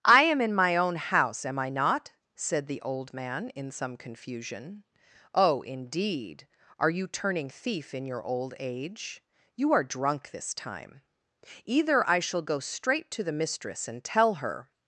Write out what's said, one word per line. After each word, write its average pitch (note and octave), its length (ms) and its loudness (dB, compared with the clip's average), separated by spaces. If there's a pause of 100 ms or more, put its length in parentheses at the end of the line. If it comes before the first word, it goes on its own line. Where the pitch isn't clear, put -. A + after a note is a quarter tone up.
"I B3 200 10
am D4+ 180 4
in A3 120 2
my F3+ 220 6
own F3 200 2
house, D3+ 500 0
am C3+ 140 -2
I C3 100 -2
not?" C#3+ 440 0 (220)
said D3 320 -2
the C#3+ 140 -6
old C3 320 -6
man, C3 360 -6
in C3+ 220 -8
some B2+ 260 -6
confusion. B2 840 -12 (520)
"Oh, E3+ 260 6
indeed, C3 840 -6 (320)
are D#3+ 100 4
you F3+ 180 -2
turning F3 420 -4
thief F3 460 -6
in C3+ 120 -6
your B2+ 180 -6
old B2+ 360 -4
age? C3+ 640 -8 (320)
You D4 180 2
are F#3+ 100 6
drunk C#3 480 -2
this - 220 -10
time G2+ 480 -12 (640)
either D4 420 2
I F3 120 4
shall F3 220 -2
go D3+ 180 -2
straight - 520 -4
to A3 120 -6
the E3 100 -2
mistress - 540 -6
and A#2+ 160 -10
tell A3 320 4
her." B2 360 -6 (160)